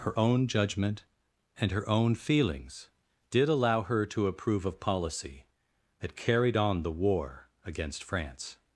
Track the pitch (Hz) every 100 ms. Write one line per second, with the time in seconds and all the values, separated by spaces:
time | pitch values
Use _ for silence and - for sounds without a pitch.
0 | 104 110 113 123 127 110 101 - 101 104
1 | _ _ _ _ _ - 104 95 107 110
2 | 113 113 - 151 113 67 64 - - _
3 | _ _ _ 120 143 147 120 113 101 117
4 | 104 - 101 90 - 104 92 87 - 92
5 | 85 - 76 67 _ _ _ _ _ _
6 | - - - 117 123 110 104 92 82 80
7 | 101 92 67 67 - _ - 85 76 -
8 | - 95 73 64 - - _